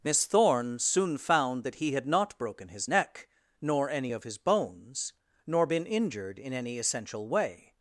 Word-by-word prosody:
Miss 150 0 +5
Thorne 120 - +4
soon 165 +6 +3
found 130 -5 +2
that 130 - -6
he 155 -2 -2
had 135 0 -2
not 195 +6 +2
broken 100 -6 -8
his 100 +2 -5
neck, - - +1 0.3
nor 145 -1 0
any 130 -5 -3
of 115 - -6
his 110 -3 -9
bones, 130 - -1 0.3
nor 170 +1 +4
been 165 +1 -1
injured 105 - -2
in 130 +5 -10
any 120 -1 -5
essential 110 -2 -2
way. - - -2
135 Hz, 175 wpm, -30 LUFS, 120-165 Hz, 0.3 s, Miss